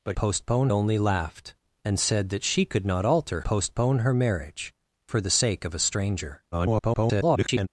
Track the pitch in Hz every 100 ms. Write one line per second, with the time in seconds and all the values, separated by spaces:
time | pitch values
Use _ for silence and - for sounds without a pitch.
0 | - 98 110 - - 120 135 101 107 107
1 | 104 95 80 - - - _ _ 104 98
2 | - 107 95 98 - - 190 107 95 92
3 | 104 160 - 85 - 107 - - 123 135
4 | 120 123 123 90 82 - - _ _ _
5 | - 117 95 - 120 90 87 78 - 104
6 | 98 92 73 - _ 85 87 110 113 117
7 | 113 104 170 139 - 117 98